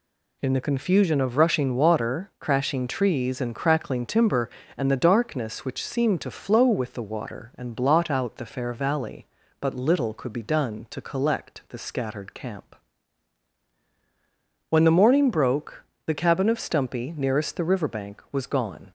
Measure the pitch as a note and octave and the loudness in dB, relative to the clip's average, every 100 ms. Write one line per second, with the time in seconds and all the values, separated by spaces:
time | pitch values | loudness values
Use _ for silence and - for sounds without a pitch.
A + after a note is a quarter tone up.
0 | _ _ _ _ C3+ C3 C#3 C3+ - F#3+ | _ _ _ _ 0 0 0 -2 2 4
1 | F#3 D3 C3 B2 E3 - C#3 B2 D#3 D#3 | 4 2 0 2 2 2 -2 2 4 4
2 | A#2 C#3+ G3+ _ - C#3 C#3 C3+ B2 - | 0 -4 -8 _ 0 0 0 -4 -4 0
3 | G3+ D3 B2 B2+ A#2+ A2+ E3 D#3+ - B2+ | 2 2 -2 -2 -4 -2 2 2 0 -4
4 | A#2+ A3+ A3+ C3 A#2 - - - C3+ C3+ | 0 2 2 2 -2 -8 -18 -2 0 4
5 | E3+ G#3+ A#3 C3+ A2 - C3+ - - - | 4 4 2 -4 -6 -6 -8 -8 -6 0
6 | A#3 F3+ - - - A3 B3+ F3 B2 - | 2 0 -4 -10 0 4 4 2 -2 -6
7 | G#2 G#2+ - - A#2 - B2 A#2 B2+ D#3+ | -6 -6 -6 -10 -14 -10 -8 -2 2 2
8 | E3+ C3+ B2 - A#2+ - B2 A#2 C#3 D3 | 2 -2 -2 -8 -10 -6 -6 -2 -2 -2
9 | A#2 - - _ _ _ C3+ B2 C3 E3+ | -6 -10 -18 _ _ _ -6 -2 0 2
10 | A2+ G#2+ B2+ A#2 A2 D3+ C3 A2 A2+ - | 0 -4 -8 -8 -2 0 0 -6 -10 -12
11 | - C3 D3 A#2+ - - _ A#2 - - | -8 -4 -2 -2 -6 -20 _ -12 -8 -6
12 | A2 G#2 G2 - B2+ G2+ _ - _ _ | -6 -8 -12 -10 -10 -10 _ -20 _ _
13 | _ _ _ _ _ _ _ _ _ _ | _ _ _ _ _ _ _ _ _ _
14 | _ _ _ _ _ _ _ D#3+ D#3+ E3 | _ _ _ _ _ _ _ 4 6 6
15 | G#3+ C#4+ C#4 E3+ C3 C#3 - - _ _ | 6 6 2 2 2 0 -4 -20 _ _
16 | - D3+ F3 E3+ G3+ A#3 - D#3 C3 A#2+ | -6 0 2 2 2 0 -2 -2 0 -4
17 | B2+ D#3 C3+ C3+ D3+ - E3 F#3 D3 A2 | -6 -2 0 0 -2 -4 0 0 0 -4
18 | G2+ G#2 _ C#3 - C3+ A2 E2 G2 | -8 -12 _ -6 -2 -2 -2 -6 -16